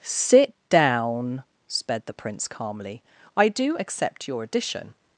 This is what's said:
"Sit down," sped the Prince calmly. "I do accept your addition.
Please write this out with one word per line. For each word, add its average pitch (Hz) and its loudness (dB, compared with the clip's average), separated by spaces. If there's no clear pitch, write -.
"Sit - 4
down," 123 2
sped - -6
the - -12
Prince 104 -8
calmly. 104 -10
"I 208 6
do 262 -2
accept - -6
your 123 -6
addition. 113 -6